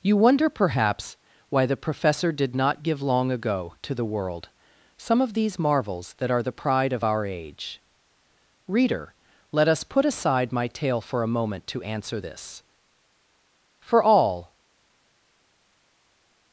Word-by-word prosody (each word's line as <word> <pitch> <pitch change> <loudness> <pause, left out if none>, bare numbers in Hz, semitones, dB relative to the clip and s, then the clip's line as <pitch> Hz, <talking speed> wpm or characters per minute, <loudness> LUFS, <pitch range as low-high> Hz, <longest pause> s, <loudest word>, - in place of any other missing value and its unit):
You 205 +2 +4
wonder 270 +9 +6
perhaps 110 - 0 0.3
why 130 -1 +3
the 135 0 -1
Professor 155 +1 0
did 140 -4 -2
not 140 +3 +1
give 150 -3 -2
long 130 -1 +1
ago 100 -9 -3
to - - -4
the 120 -3 -3
world 95 -6 -6 0.5
some 230 +2 +2
of 255 -5 -1
these 215 -4 -1
marvels 115 - -1
that 125 -1 -2
are 120 -1 +2
the 130 - -3
pride 130 +1 0
of 120 -2 -2
our 110 -1 +1
age. 85 -6 -9 0.9
Reader, 245 +6 0 0.4
let 155 +1 +4
us 160 -1 +3
put 275 +1 +1
aside 130 - +1
my 120 -1 -1
tale 125 -3 -2
for 120 +3 -3
a 115 +1 -1
moment 110 -5 -3
to - - -6
answer 105 -1 -6
this. - - -11 1.2
For 230 -1 +4
all 95 - +4
130 Hz, 145 wpm, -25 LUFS, 110-160 Hz, 1.2 s, wonder